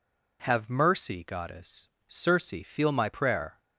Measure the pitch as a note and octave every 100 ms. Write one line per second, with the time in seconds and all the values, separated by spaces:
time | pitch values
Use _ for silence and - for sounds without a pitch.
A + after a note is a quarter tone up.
0 | _ _ _ _ - A#2+ A2 B2 D#3+ F#3
1 | - F#2 - F#2 E2+ F2 - - - _
2 | _ - F3 F3 - E2+ - - D3+ C3+
3 | G#2+ - C3+ G2+ D#2 - _